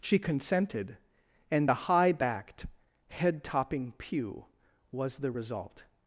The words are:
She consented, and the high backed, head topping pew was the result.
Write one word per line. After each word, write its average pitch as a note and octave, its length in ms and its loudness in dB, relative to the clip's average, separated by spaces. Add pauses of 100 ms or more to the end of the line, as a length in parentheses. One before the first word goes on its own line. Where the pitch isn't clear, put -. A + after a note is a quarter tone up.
She - 160 4
consented, F#3+ 800 -2 (540)
and D3 180 4
the C3+ 60 6
high F3+ 400 4
backed, B2 520 -2 (440)
head D#3+ 340 0
topping C3 560 -2
pew A2+ 460 -4 (480)
was C3 260 -4
the C3+ 140 -2
result. A2 540 -8 (200)